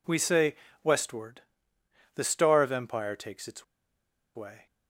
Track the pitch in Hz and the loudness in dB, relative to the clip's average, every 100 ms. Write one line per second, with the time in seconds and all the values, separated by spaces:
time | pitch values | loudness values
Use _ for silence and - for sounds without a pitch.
0 | - 165 - 170 151 - - _ 156 143 | -2 -2 2 2 2 -2 -20 _ 0 2
1 | - 117 113 123 _ _ _ _ _ _ | 0 -12 -14 -20 _ _ _ _ _ _
2 | _ - - - 160 151 135 127 120 113 | _ -8 -6 2 4 6 4 -2 -6 -6
3 | 104 101 110 98 - - _ _ _ _ | -6 -8 -12 -14 -16 -16 _ _ _ _
4 | _ _ _ 117 101 107 _ _ | _ _ _ -16 -16 -18 _ _